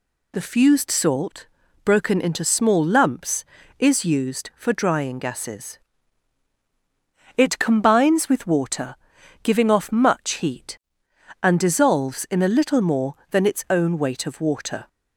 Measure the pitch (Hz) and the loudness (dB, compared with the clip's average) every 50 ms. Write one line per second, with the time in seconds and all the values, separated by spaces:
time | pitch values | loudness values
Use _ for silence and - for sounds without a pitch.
0 | _ _ _ _ _ _ - 190 - - - 233 254 285 294 277 - - - - | _ _ _ _ _ _ -10 -10 -10 -4 0 4 6 6 4 4 2 -4 -4 0
1 | - 165 131 131 170 - _ - - _ _ _ _ _ _ _ _ - 202 208 | 0 0 0 0 -4 -8 _ -16 -20 _ _ _ _ _ _ _ _ 2 2 2
2 | - - 208 180 - 175 160 - 165 - - - 226 226 208 170 151 160 208 269 | 2 0 -2 0 0 -2 -4 -4 -4 -4 -2 0 2 2 2 2 2 2 2 2
3 | 262 156 120 - - - - - - _ - - - _ _ _ 254 285 269 - | 2 2 0 -6 -8 -8 -8 -8 -10 _ -20 -20 -20 _ _ _ 0 2 2 0
4 | - 175 151 139 131 127 127 - - - _ _ - 247 226 - - 185 160 151 | 0 -2 -2 -2 -2 -4 -8 -10 -14 -14 _ _ -4 -4 -4 -2 -2 -2 -2 -2
5 | 139 131 127 127 131 127 120 - - 123 107 101 - - - _ _ _ _ _ | -4 -6 -8 -8 -8 -8 -8 -8 -10 -10 -12 -12 -14 -18 -20 _ _ _ _ _
6 | _ _ _ _ _ _ _ _ _ _ _ _ _ _ _ _ _ _ _ _ | _ _ _ _ _ _ _ _ _ _ _ _ _ _ _ _ _ _ _ _
7 | _ _ _ _ _ - _ - 254 - - - - - 226 220 202 220 220 233 | _ _ _ _ _ -6 _ 2 2 2 2 -4 0 2 2 4 4 4 4 6
8 | 262 302 320 320 - - 269 - - 180 160 143 131 - - - 127 127 - _ | 4 4 2 0 0 -2 -2 -2 0 -2 -2 -2 -2 -4 -8 -8 -8 -12 -12 _
9 | _ _ _ _ - - - _ _ - 214 220 233 214 214 202 - - 220 226 | _ _ _ _ -20 -20 -20 _ _ 0 2 2 4 4 2 2 0 -2 0 2
10 | 254 247 - - _ - - - - 151 123 120 _ - - _ _ _ _ _ | 2 2 2 0 _ -10 -6 -4 -4 -4 -4 -6 _ -18 -20 _ _ _ _ _
11 | _ _ _ _ _ - - _ - 190 175 170 185 180 165 - 294 269 190 143 | _ _ _ _ _ -20 -12 _ 0 2 2 2 2 0 2 2 2 4 2 0
12 | 135 131 131 - - _ 190 185 185 185 214 277 302 - 294 262 196 170 147 135 | -2 -4 -8 -10 -8 _ 0 0 0 2 2 0 0 2 0 0 2 2 0 -2
13 | 131 135 - _ _ _ - 196 190 208 - - - _ 190 175 170 170 175 151 | -2 -4 -8 _ _ _ -2 0 0 0 -2 -2 -4 _ 0 0 0 0 0 -2
14 | 147 131 127 - - 156 131 - 160 156 147 - - - - - - _ _ _ | -2 -4 -4 -6 -8 -10 -8 -4 -4 -4 -4 -4 -8 -10 -10 -12 -12 _ _ _
15 | _ _ _ | _ _ _